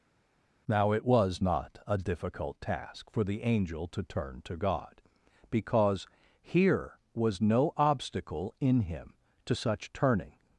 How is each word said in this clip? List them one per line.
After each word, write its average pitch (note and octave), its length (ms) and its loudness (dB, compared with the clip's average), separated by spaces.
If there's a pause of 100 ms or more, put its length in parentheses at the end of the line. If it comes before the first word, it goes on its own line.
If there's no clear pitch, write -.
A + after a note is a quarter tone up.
(680)
Now G#2 240 4
it G#2+ 120 0
was G#2 380 4
not E2+ 460 -2
a G#2 120 -2
difficult F2+ 640 -6
task - 500 -8
for A2 140 0
the G2+ 180 -4
angel F2+ 460 0
to - 140 -6
turn C2+ 400 -8
to - 140 -10
God; E2+ 480 -4 (480)
because G#2 560 2 (360)
here D#3 560 0 (160)
was A2 280 0
no A#2+ 340 4
obstacle G2+ 840 -2
in B2+ 220 2
him D#2+ 320 -8 (320)
to A#2+ 100 0
such - 380 -4
turning. B2 480 0 (180)